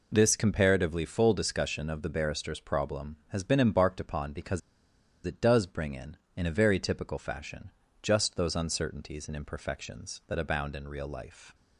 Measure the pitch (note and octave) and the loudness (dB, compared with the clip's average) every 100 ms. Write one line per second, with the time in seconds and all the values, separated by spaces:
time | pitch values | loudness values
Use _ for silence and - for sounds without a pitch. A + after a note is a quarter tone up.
0 | _ G#2+ A2 - G#2+ - F#2+ F#2+ F2 E2+ | _ 4 4 4 2 6 6 6 2 0
1 | D#2+ - A2+ F#2+ E2 - D2 - D2+ D#2+ | -4 4 4 4 0 -2 -2 -2 -4 -4
2 | D#2 D#2+ D#2 D2+ - D#2 - D2 C#2+ D2 | -4 0 0 -2 -6 -10 -2 -2 -2 -6
3 | D2 D2+ _ G2+ F#2 C#3 A#2+ F#2+ F#2 - | -8 -14 _ -8 0 4 4 6 4 2
4 | - D#2 D2 D2 - F2+ _ _ _ _ | -6 -4 -4 -8 -4 -4 _ _ _ _
5 | _ _ F2+ - A#2 A#2+ F2+ - D2+ C2 | _ _ -10 2 4 4 2 -6 -6 -6
6 | C2+ D2+ _ - E2+ D#2+ A2 F#2 - F#2 | -12 -16 _ -2 -2 4 4 4 0 -4
7 | - C#2+ - - - - - _ _ _ | -4 -6 -6 -8 -10 -14 -18 _ _ _
8 | - G#2+ - - E2+ E2+ E2 - E2 D2 | 2 2 2 -2 -2 0 -2 -2 -4 -6
9 | - D2+ - D2+ D2+ D2+ - C#2+ - - | -12 -12 -8 -8 -8 -8 -6 -8 -10 -12
10 | F#2 - _ D#2+ D#2 D2+ D2 C#2+ C#2+ C#2+ | -14 -14 _ -4 -2 -2 -4 -8 -10 -8
11 | C#2+ C2+ - - - _ _ | -8 -10 -12 -18 -20 _ _